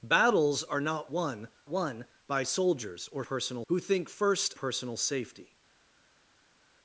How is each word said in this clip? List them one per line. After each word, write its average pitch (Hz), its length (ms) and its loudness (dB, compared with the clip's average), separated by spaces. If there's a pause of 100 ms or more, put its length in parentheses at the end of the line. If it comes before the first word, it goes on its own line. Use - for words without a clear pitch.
Battles 160 600 4
are 143 180 -2
not 156 300 -4
won 135 400 -4 (200)
won 147 380 -4 (200)
by 139 160 0
soldiers 131 680 0
or 135 140 -6
personal 123 440 -4
who 180 120 2
think 185 300 0
first 202 460 2
personal 123 420 -4
safety. - 600 -4 (1300)